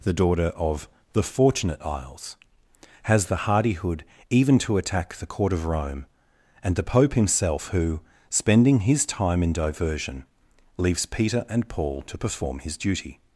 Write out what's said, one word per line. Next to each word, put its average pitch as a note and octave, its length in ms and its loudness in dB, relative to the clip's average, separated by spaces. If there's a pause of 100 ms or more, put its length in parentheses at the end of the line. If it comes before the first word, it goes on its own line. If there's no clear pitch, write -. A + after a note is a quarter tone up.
The F#2+ 100 0
daughter F2 420 2
of D#2 340 -4 (240)
"the A2 80 2
Fortunate G#2 640 0
Isles" C2 500 -10 (680)
has G#2+ 240 2
the - 180 -4
hardihood G2+ 580 0 (260)
even C3 280 6
to G#2+ 180 0
attack F2+ 380 -2
the - 120 -12
Court G2 260 -2
of E2 140 0
Rome, C#2+ 400 -4 (560)
and F2 140 0
the G2 80 -2
pope C3+ 300 4
himself, F#2 560 0
who, E2 320 -2 (280)
spending A#2+ 520 4
his C3 260 0
time F2 340 0
in E2 120 2
diversion, D#2 720 -4 (520)
leaves F2+ 300 0
Peter A2+ 420 -2
and A#2 180 -2
Paul C#2 360 -6
to - 140 -12
perform C#2 420 -6
his D2+ 180 -10
duty. - 440 -4 (160)